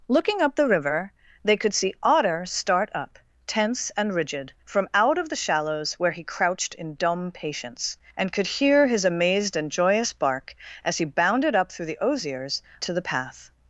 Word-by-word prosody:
Looking 335 - +2
up 290 -2 +3
the 295 -2 +4
river, 170 - +1 0.3
they 210 0 +5
could 210 -1 0
see 190 0 +1
Otter 180 - +3
start 185 +2 +1
up, - - -8 0.3
tense 220 +3 -1
and 210 -2 -2
rigid, 145 -5 -3
from 195 -2 -1
out 235 - +5
of 350 -3 -4
the 310 - -4
shallows 155 - -1
where 175 0 +3
he 170 0 -8
crouched 180 +2 -1
in 160 -3 -11
dumb 175 +3 -1
patience, 145 -8 -6 0.2
and 190 - -1
could 200 -2 0
hear 285 +5 +5
his 225 -6 +1
amazed 185 +2 +2
and 155 -2 -3
joyous 195 +9 +3
bark 135 0 -2 0.3
as 170 +2 0
he 170 - 0
bounded 235 - +2
up 185 0 +2
through 175 - -9
the 160 - -7
osiers 140 - -2 0.2
to 180 - -3
the 180 0 -3
path. 95 - -5
180 Hz, 185 wpm, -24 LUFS, 155-215 Hz, 0.3 s, they